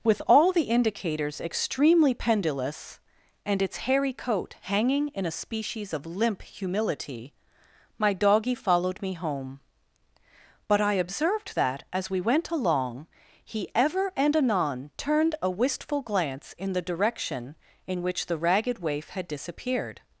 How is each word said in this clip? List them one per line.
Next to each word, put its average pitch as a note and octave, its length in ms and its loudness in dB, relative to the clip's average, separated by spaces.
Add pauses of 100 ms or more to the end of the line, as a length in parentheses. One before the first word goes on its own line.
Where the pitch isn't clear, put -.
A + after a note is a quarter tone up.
With A3 220 4
all D4+ 260 8
the F4 120 2
indicators E3+ 760 0
extremely D4 760 4
pendulous, D#3 840 -2 (460)
and G3 160 0
its F#3+ 160 -2
hairy C4+ 360 0
coat G#3+ 480 -4
hanging C4 480 0
in F#3+ 180 -4
a D#3+ 100 -6
species A3 560 -8
of D3+ 140 -6
limp G3 340 -2
humility, F3 920 -4 (640)
my G#3 140 2
doggie G#3+ 420 4
followed F3+ 480 0
me F#3+ 100 -4
home; C#3 460 -6 (1080)
but G#3 140 4
I G#3 120 0
observed C#4+ 600 -2
that, C3+ 300 0 (100)
as F#3 160 -4
we F#3+ 100 0
went B3 300 0
along, D3 560 0 (400)
he G#3+ 300 -6
ever E4+ 400 2
and D4 200 2
anon E3+ 640 0
turned D#4 420 2
a F#3 120 0
wistful C4+ 500 -2
glance E3 560 -4
in G3 160 -4
the F3+ 80 0
direction E3 760 -4 (300)
in F3+ 160 -4
which F3+ 240 -4
the E3 140 -2
ragged G#3 400 0
waif D3+ 300 -4
had F3+ 180 -8
disappeared. D3+ 760 -6 (180)